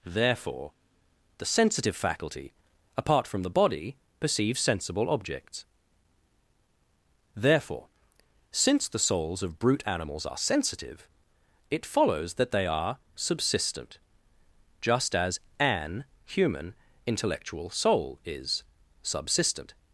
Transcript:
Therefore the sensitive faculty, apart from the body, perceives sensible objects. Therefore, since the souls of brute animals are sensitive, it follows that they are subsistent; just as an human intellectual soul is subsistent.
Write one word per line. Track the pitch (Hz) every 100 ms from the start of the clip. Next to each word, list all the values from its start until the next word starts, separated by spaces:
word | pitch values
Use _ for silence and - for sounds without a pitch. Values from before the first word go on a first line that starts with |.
Therefore | 90 95 120 120 - 64 73 _ _ _ _ _ _ -
the |
sensitive | - - 220 - 107
faculty, | - 95 80 76 69 69 _ _ _ _ -
apart | - 143
from | - 98
the | 92
body, | 175 202 76 92 - _ _
perceives | 156 - 107 127
sensible | - 101 - 90 110
objects. | 113 - 67 _ - - _ _ _ _ _ _ _ _ _ _ _ _ _ _ _ _
Therefore, | 104 127 156 - 67 - _ _ _ _ _ _
since | - - 277 -
the | 110
souls | - 92 80 95
of | 92 80
brute | 120 139 -
animals | 90 76 73
are | - 64
sensitive, | - 285 - - 60 - - _ _ _ _ _ _
it | 156
follows | - 277 294 80 85
that | - 123
they | 101 92
are | 80 87 131 _
subsistent; | - - 170 - - - - 60 - _ _ _ _ _ _ _ _
just | - 123 -
as | 90 90 - _ -
an | 143 95 78 98 - _
human | - - 175 76 82 - _ _ -
intellectual | 110 104 76 - 80 87
soul | - 220 165 67 65
is | - 69 65 - - _ _ _
subsistent. | - 73 78 - 165 - - - _